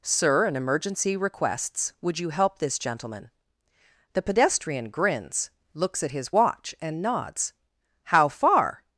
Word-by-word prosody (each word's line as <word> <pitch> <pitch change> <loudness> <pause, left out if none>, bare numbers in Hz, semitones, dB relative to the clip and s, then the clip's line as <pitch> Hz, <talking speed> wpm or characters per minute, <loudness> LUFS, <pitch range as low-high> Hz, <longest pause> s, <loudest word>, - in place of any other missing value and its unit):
"Sir, - - +4
an - - -1
emergency 165 +10 -1
requests. 195 0 -2
Would 175 -1 -2
you 175 -1 -4
help 195 +4 +1
this 150 -4 -1
gentleman?" 115 -3 -8 0.8
The 185 - 0
pedestrian 185 - +2
grins, - - -1 0.2
looks 180 +2 -2
at 155 - -3
his 135 0 -7
watch, 225 +4 +2
and 160 +1 -6
nods. 240 +3 -2 0.5
"How - - +6
far?" - - +3
170 Hz, 135 wpm, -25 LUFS, 135-195 Hz, 0.8 s, How